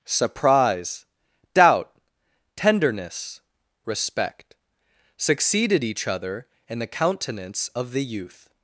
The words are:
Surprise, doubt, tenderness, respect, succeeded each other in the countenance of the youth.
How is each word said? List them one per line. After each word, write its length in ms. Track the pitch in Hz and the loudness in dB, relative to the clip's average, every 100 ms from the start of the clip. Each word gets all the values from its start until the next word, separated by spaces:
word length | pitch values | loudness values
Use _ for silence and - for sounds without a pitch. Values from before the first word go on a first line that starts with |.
Surprise, 1000 | - - 117 - 143 135 123 92 87 - _ _ _ _ _ | -4 -2 -2 2 4 6 4 0 -6 -14 _ _ _ _ _
doubt, 380 | 185 175 107 - _ _ _ _ _ _ - | 6 8 6 -2 _ _ _ _ _ _ -2
tenderness, 840 | 208 214 147 104 87 - - - _ _ _ _ | 0 2 0 0 -8 -12 -14 -16 _ _ _ _
respect, 680 | - 107 - - 95 - _ _ _ _ _ _ _ _ | -8 -4 -4 -4 -4 -6 _ _ _ _ _ _ _ _
succeeded 680 | - 147 - 208 226 180 | -2 0 2 0 2 0
each 240 | 117 104 - | 0 -4 -4
other 380 | 92 92 104 - _ _ | -4 -6 -8 -12 _ _
in 120 | 117 | -8
the 80 | 113 | -8
countenance 800 | - 165 190 - 107 92 - - | -2 -2 -2 -8 -8 -8 -8 -6
of 180 | 120 123 | -6 -4
the 100 | 131 | -4
youth. 460 | 135 107 90 - _ _ | -4 -6 -8 -16 _ _